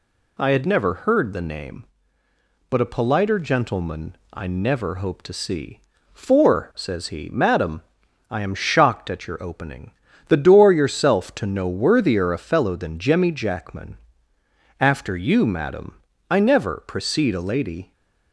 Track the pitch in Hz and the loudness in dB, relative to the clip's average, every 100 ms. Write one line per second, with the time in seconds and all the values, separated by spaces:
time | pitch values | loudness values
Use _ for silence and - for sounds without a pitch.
0 | _ _ _ - 139 135 151 196 95 92 | _ _ _ -4 0 2 2 0 0 -2
1 | - 226 120 92 82 76 71 - - _ | 0 0 0 -4 -6 -8 -10 -14 -20 _
2 | _ _ _ _ _ _ _ 123 120 - | _ _ _ _ _ _ _ -2 -2 0
3 | 120 151 208 214 143 131 113 95 85 78 | 0 2 2 -2 0 -2 -2 -4 -4 -6
4 | 82 - _ - 95 90 107 139 92 90 | -10 -14 _ -10 -6 -2 0 -2 -4 -4
5 | 95 90 - - - 87 65 - _ _ | -6 -6 -12 -10 -6 -6 -8 -16 _ _
6 | _ - - 269 311 92 - - - 87 | _ -20 2 6 6 4 -2 -12 -8 -8
7 | - 78 80 110 196 247 92 78 _ _ | -8 -10 -8 0 2 2 0 -4 _ _
8 | _ _ _ 110 101 95 - - 143 110 | _ _ _ -6 -4 -4 0 4 4 2
9 | - 90 - 85 90 82 82 64 - _ | -8 -8 -8 -10 -10 -12 -14 -14 -18 _
10 | _ _ _ 156 151 202 208 170 139 - | _ _ _ 4 8 8 8 6 0 2
11 | 151 101 - - 104 98 92 90 135 247 | 2 2 -2 -8 -4 -2 -4 0 2 2
12 | 180 107 90 85 - 160 107 90 85 82 | 2 2 0 -2 -2 0 0 -4 -8 -4
13 | 104 170 180 147 110 90 - 82 92 98 | 0 2 0 -2 -6 -6 -10 -16 -16 -18
14 | - _ _ _ _ _ _ _ 135 139 | -20 _ _ _ _ _ _ _ 2 2
15 | - 90 101 233 151 87 71 73 - - | -4 -4 0 2 2 -2 -6 -8 -14 -20
16 | _ _ _ 190 214 220 101 73 - - | _ _ _ 2 4 2 0 -8 -8 -8
17 | - - 139 90 90 127 131 85 95 _ | -4 -2 0 -2 -2 -4 -4 -10 -14 _
18 | _ _ _ | _ _ _